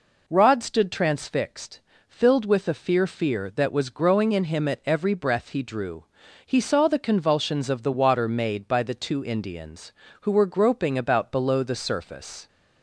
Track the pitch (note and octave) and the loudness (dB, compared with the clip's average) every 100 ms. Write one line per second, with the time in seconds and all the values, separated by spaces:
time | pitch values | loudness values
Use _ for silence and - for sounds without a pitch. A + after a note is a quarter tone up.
0 | _ _ _ E3+ A3 C4 - A3+ F#3+ - | _ _ _ 6 6 6 0 0 0 0
1 | E3 D3 - C#3+ A2+ - - - _ _ | 0 0 -4 -4 -4 -10 -18 -20 _ _
2 | _ - A#3+ C4+ G#3 G3 F3+ D3 - F3+ | _ 2 4 4 2 0 0 -4 0 0
3 | F#3 - D#3+ A2 G2 G#2 C#3 C#3+ C3 - | 0 -2 -2 -2 -4 -2 0 0 -4 -2
4 | E3+ G3 A3 G3+ E3 D#3 D3 C3 - D#3 | 2 2 2 0 -2 -2 -2 -4 -2 -2
5 | F#3+ G3 C#3 A#2+ - C#3 A#2 A2 F#2+ D#2+ | 0 -2 -2 -2 -4 -8 -6 -6 -6 -8
6 | _ _ - - _ C4 - C#4+ D#4 D4+ | _ _ -20 -20 _ -2 2 2 2 0
7 | - G#3 D#3 D3+ - D3 C3 B2+ B2+ C3 | 0 0 2 0 0 -4 -2 -2 -2 2
8 | C3 B2 A2+ A#2 A#2 G#2 G2+ B2 A#2 B2 | 2 2 0 0 -2 -4 -2 -2 -2 -8
9 | - C#3 A#2+ A2 G2 E2+ D#2 D#2+ - _ | -6 -6 -4 -6 -6 -10 -14 -16 -20 _
10 | - - - G3+ G3 F3+ A3 B3 D#3 C3 | -20 -8 0 2 2 2 2 2 -2 -2
11 | B2 A#2+ - C3+ C3 C3+ B2+ B2 - G2 | 2 0 0 -2 0 0 -2 -6 -4 -6
12 | - C2+ - - - _ _ _ | -6 -18 -16 -18 -20 _ _ _